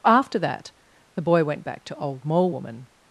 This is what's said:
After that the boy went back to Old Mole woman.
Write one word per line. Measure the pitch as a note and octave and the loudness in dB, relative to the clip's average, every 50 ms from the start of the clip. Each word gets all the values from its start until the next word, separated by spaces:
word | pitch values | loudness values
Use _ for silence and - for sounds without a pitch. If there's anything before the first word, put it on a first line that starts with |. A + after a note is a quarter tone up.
| - | 6
After | - A3+ B3+ C4+ - - G#3 | 6 6 6 4 0 -4 -4
that | E3 C#3+ B2+ - - - _ _ _ _ _ _ _ _ _ | -2 -4 -4 -8 -12 -18 _ _ _ _ _ _ _ _ _
the | - | -4
boy | D3+ E3+ E3+ E3+ D#3 | 2 2 4 4 4
went | D3 D3 - - | 0 -4 -6 -8
back | C#3 - - _ | -12 -12 -12 _
to | - - | -16 -10
Old | D4+ - C#3+ C3+ C3 C3+ | -8 -8 -8 -8 -8 -4
Mole | D3+ D#3+ F3 F#3 | 0 2 2 2
woman. | F#3 D#3+ B2+ - A2+ A2+ A#2 C3 _ _ _ _ _ | 2 -2 -6 -10 -12 -14 -16 -18 _ _ _ _ _